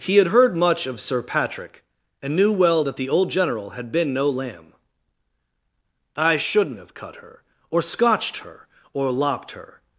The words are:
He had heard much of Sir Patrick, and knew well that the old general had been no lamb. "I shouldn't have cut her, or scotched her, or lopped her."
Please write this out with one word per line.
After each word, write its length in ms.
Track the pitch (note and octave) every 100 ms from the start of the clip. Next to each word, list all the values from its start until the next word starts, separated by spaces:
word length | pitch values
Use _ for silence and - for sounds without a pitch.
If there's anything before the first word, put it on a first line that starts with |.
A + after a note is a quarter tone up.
He 160 | - G3+
had 120 | F3
heard 280 | A3 B3+ E3+
much 300 | F3 E3 C3
of 120 | A#2
Sir 220 | - B2+
Patrick, 640 | A#2 D#3 B2+ - F2 - _ _ _ _
and 120 | C#3
knew 160 | D#3+ G#3
well 320 | G3+ F3 E3
that 140 | C#3 A#2+
the 140 | C3
old 200 | D#3+ F3+
general 420 | F3+ E3 A2+ G2+
had 200 | B2 A#2+
been 220 | D#3 D#3
no 160 | C3 C#3+
lamb. 420 | B2+ C3 F2 D#2+ _ _ _ _ _ _ _ _ _ _ _ _ _ _ -
"I 220 | D#3+ D#3
shouldn't 400 | - G#3 E3+ G#2+
have 160 | D#2+
cut 220 | - F#2+ -
her, 280 | - - _ _ _
or 120 | E3+
scotched 560 | D#3+ - A#3 G#3+ - -
her, 320 | F2 E2 - _ _
or 180 | C#3 C3+
lopped 400 | B2+ C#3+ A#2+ -
her." 300 | F#2+ F2 - _